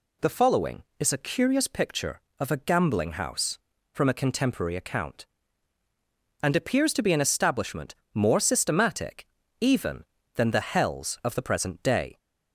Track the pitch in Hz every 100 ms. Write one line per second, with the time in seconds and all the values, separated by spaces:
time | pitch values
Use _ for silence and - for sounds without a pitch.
0 | _ _ 160 - 254 143 71 57 - _
1 | 147 143 - - 254 269 - - - -
2 | 80 - _ _ 135 143 - 175 175 101
3 | 80 82 76 - - - _ _ _ -
4 | 139 123 131 - 131 - 87 90 - 117
5 | 76 - - _ _ _ _ _ _ _
6 | _ _ _ _ 147 156 - 262 302 -
7 | 208 151 143 - 180 127 95 82 71 -
8 | _ 110 104 165 - 254 - 160 220 -
9 | - - - _ _ _ 247 262 - 65
10 | - _ _ - 117 110 - 185 113 69
11 | 71 - 123 - - 92 95 - 135 110
12 | 69 - _ _ _